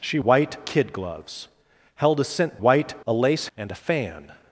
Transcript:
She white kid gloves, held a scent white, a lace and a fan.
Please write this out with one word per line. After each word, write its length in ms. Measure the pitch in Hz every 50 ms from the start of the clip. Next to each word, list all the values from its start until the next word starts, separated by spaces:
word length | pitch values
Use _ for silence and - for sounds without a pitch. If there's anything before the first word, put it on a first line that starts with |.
She 180 | - - - 151
white 460 | 127 113 127 139 151 147 - - -
kid 260 | - - 156 127 107
gloves, 560 | - 98 92 87 82 80 - - - - - - _ _ _ _ _ _ _ _ _
held 240 | - 143 151 160 143
a 40 | 135
scent 340 | - - - 175 156 -
white, 460 | 104 101 120 131 147 151 - - - -
a 60 | 117 113
lace 340 | 113 123 135 156 151 - - _
and 140 | - 104 101
a 40 | 104
fan. 580 | - - - 170 151 117 87 80 73 73 73 - - _ _